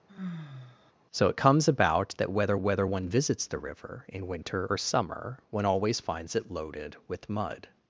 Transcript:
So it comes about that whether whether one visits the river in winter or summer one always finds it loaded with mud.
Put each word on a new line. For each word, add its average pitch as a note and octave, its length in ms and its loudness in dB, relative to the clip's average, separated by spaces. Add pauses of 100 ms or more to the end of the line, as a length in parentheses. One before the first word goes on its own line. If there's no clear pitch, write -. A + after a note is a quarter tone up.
(1120)
So - 160 4
it - 100 0
comes D3 300 6
about F#2+ 500 4
that - 140 0
whether G2+ 280 2
whether G2 240 2
one F#2+ 240 0
visits C#3+ 380 0
the - 120 -6
river - 500 -12
in F#2+ 180 -8
winter F#2 440 -4
or G2 80 2
summer A#2 600 -2 (100)
one G#2 160 0
always G2+ 340 4
finds E2+ 340 -6
it - 160 -2
loaded D#2 460 -8 (120)
with - 200 -8
mud. G2+ 400 -4 (220)